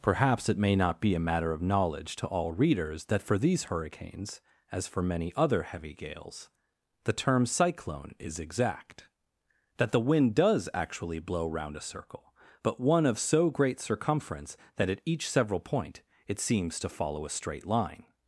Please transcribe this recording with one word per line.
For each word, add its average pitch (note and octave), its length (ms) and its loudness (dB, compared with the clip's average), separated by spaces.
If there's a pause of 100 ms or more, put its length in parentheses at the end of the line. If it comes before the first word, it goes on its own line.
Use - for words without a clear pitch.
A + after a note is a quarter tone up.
Perhaps A#2+ 480 2
it G#2+ 80 2
may G2+ 180 4
not F#2+ 240 2
be G#2 140 2
a E2+ 60 2
matter E2 320 0
of D#2+ 100 -4
knowledge F2+ 560 0
to - 100 -4
all E2 260 -2
readers F2 520 0
that G#2 160 0
for G#2 160 0
these F#2 280 2
hurricanes, E2 760 -8 (300)
as F#2 160 -4
for - 160 -2
many F2 320 -2
other C3 280 2
heavy D#2 300 -10
gales, - 560 -14 (540)
the A2 100 0
term B2+ 320 2
cyclone E2+ 720 -2
is D#2+ 220 -8
exact; E2+ 680 -4 (680)
that A#2+ 140 2
the B2+ 80 4
wind C3 340 4
does D3+ 400 4
actually E2+ 460 -4
blow E2+ 260 -2
round D#2 320 -4
a - 40 -10
circle, - 520 -14 (300)
but - 160 0
one D#3 260 4
of A#2+ 140 2
so D#3+ 320 4
great C3 300 2
circumference G#2+ 760 -4 (200)
that F#2+ 120 2
at F#2+ 160 -2
each E3 240 -2
several G#2+ 300 2
point - 440 -4 (260)
it G2+ 100 -2
seems F#2+ 400 0
to F2 100 -6
follow D2+ 360 -4
a D2 60 -8
straight - 360 -8
line. F#2+ 380 -2 (220)